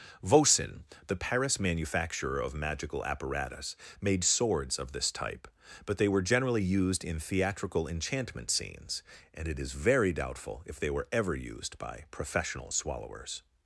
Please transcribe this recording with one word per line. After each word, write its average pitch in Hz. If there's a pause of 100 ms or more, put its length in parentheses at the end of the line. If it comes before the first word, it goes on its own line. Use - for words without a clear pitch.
(240)
Vosin, - (240)
the 98
Paris 127
manufacturer 82
of 64
magical 76
apparatus, 67 (240)
made 98
swords 80
of 65
this -
type, - (380)
but 104
they 104
were 98
generally 120
used 92
in 80
theatrical 92
enchantment 82
scenes, - (300)
and 80
it 73
is 65
very 95
doubtful 64
if -
they 73
were 69
ever 98
used 58
by -
professional -
swallowers. 57 (220)